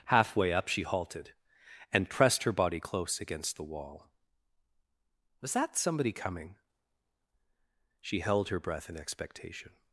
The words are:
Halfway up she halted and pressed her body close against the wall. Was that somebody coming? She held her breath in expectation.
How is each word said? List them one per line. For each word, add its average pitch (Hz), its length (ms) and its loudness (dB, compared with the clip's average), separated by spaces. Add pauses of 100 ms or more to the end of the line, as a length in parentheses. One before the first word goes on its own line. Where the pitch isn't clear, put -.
Halfway 110 480 6
up 90 140 2
she - 160 -2
halted - 500 -4 (580)
and 95 180 2
pressed - 340 6
her 117 80 2
body 87 280 2
close - 440 -4
against 80 360 -6
the 80 60 -10
wall. 76 500 -10 (1300)
Was 135 120 -6
that 285 240 0
somebody 147 360 0
coming? 87 440 -8 (1400)
She 92 200 -4
held 101 280 2
her 90 120 -2
breath 78 280 -6
in 82 80 -10
expectation. - 840 -12 (140)